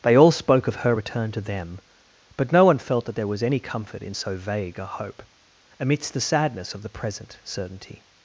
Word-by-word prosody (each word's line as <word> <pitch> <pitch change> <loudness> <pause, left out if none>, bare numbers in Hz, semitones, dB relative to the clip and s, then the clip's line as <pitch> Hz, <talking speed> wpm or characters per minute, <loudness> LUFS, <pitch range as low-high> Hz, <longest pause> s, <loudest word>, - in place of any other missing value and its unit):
They 120 +1 +7
all 160 +4 +11
spoke 135 -5 +3
of - - -2
her 120 -1 +2
return 110 0 -3
to 110 - -5
them; 95 -2 -8 0.6
but 135 +4 -2
no 180 +2 +10
one 175 -7 +7
felt 120 0 -2
that - - -8
there 110 -3 -3
was 105 +1 -4
any 130 +4 +2
comfort 115 -4 -9
in 100 - -10
so 100 -1 -5
vague 95 -1 -6
a - - -8
hope, - - -10 0.6
amidst 145 +2 0
the 135 - -4
sadness 150 - 0
of 100 - -13
the 110 - -10
present 110 -4 -9
certainty. 95 0 -10
110 Hz, 210 wpm, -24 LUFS, 100-135 Hz, 0.6 s, all